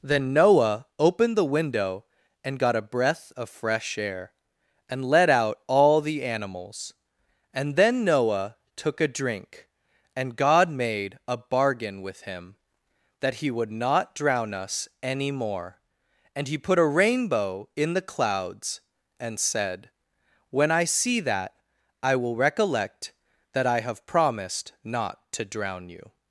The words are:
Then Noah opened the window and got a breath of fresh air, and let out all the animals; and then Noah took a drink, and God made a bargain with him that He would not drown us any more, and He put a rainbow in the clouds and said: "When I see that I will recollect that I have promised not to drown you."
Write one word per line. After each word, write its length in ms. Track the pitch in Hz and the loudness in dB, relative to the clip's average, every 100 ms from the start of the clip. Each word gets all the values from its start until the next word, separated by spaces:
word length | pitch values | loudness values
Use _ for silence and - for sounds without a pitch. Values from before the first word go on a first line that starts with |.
Then 300 | 139 143 131 | 2 0 2
Noah 540 | 139 196 180 110 107 - - | 6 8 8 6 0 -8 2
opened 400 | 160 175 233 220 | 2 4 2 2
the 80 | |
window 600 | 160 147 160 113 95 95 _ _ _ _ | 2 0 0 -2 -2 -4 _ _ _ _
and 160 | 135 135 | -10 -2
got 160 | 123 | 0
a 60 | 113 | 0
breath 500 | 107 123 131 165 - - | -2 0 0 0 -10 -12
of 120 | 117 | -12
fresh 480 | - 110 113 - - | -6 -2 -2 -4 -6
air, 340 | 104 92 90 _ _ _ _ _ _ | -6 -6 -12 _ _ _ _ _ _
and 160 | 131 | -8
let 240 | 131 156 180 | 2 4 6
out 300 | 127 110 - - | 4 2 -4 0
all 340 | 135 147 156 | 4 6 4
the 220 | 151 151 | 0 -4
animals; 720 | 127 110 101 92 92 - - _ _ _ _ _ _ | -4 -6 -6 -10 -12 -14 -16 _ _ _ _ _ _
and 220 | 131 147 | -6 -2
then 280 | 143 214 254 | 4 4 4
Noah 520 | 202 147 113 98 101 - _ | 2 4 4 0 -4 -10 _
took 240 | - 156 - | -6 -6 -2
a 80 | 151 | -4
drink, 600 | 123 131 101 - - _ _ _ _ _ | -2 -4 -6 -10 -20 _ _ _ _ _
and 200 | - 131 | -8 -6
God 360 | 117 139 160 180 | 0 4 6 4
made 480 | 139 120 107 98 - - | 0 -2 -2 -6 -8 -8
a 100 | 120 | -8
bargain 640 | _ 127 139 120 107 98 | _ 2 2 0 -6 -8
with 200 | 95 92 | -10 -12
him 340 | - 92 90 104 _ _ _ _ _ _ | -12 -12 -14 -20 _ _ _ _ _ _
that 160 | 131 | -4
He 160 | - 147 | -2 -4
would 180 | 117 110 | -2 -4
not 460 | 110 123 160 185 | -4 0 0 -2
drown 400 | - 147 127 110 | -2 0 0 -2
us 320 | 98 95 - - _ | -8 -8 -8 -10 _
any 260 | 131 135 139 | -6 -4 -4
more, 500 | 139 110 98 87 _ _ _ _ _ _ | -4 -4 -6 -10 _ _ _ _ _ _
and 120 | 135 139 | -10 -6
He 100 | 147 | -6
put 220 | - 180 | 0 2
a 140 | 160 | 4
rainbow 760 | 147 208 254 233 117 98 95 - | 4 2 2 0 -2 -2 -6 -10
in 180 | - 156 | -4 -2
the 80 | 180 | -2
clouds 800 | 180 - 117 98 92 101 - - _ _ _ _ | -6 -2 -2 0 -4 -10 -10 -12 _ _ _ _
and 200 | 117 107 | -10 -4
said: 520 | - 113 98 92 - _ _ _ _ _ _ | -4 -2 -4 -6 -14 _ _ _ _ _ _
"When 220 | 131 151 | 0 2
I 140 | 160 | 2
see 340 | 170 - 247 240 | 0 0 0 -2
that 340 | 143 98 92 _ _ _ _ _ | -2 -4 -6 _ _ _ _ _
I 140 | 131 | 0
will 200 | 131 120 | 0 0
recollect 760 | 117 139 - 202 120 98 _ - _ _ _ _ | 2 0 2 0 0 -2 _ -18 _ _ _ _
that 140 | 131 127 | -2 0
I 140 | 120 | 0
have 260 | 117 107 - | -2 -10 -2
promised 640 | 170 156 113 92 - - _ | 2 2 0 -8 -8 -10 _
not 480 | 110 120 101 - _ | -6 -4 -4 -8 _
to 120 | - | -10
drown 440 | 101 107 98 92 90 | -8 -6 -6 -8 -12
you." 220 | 85 - _ _ | -18 -20 _ _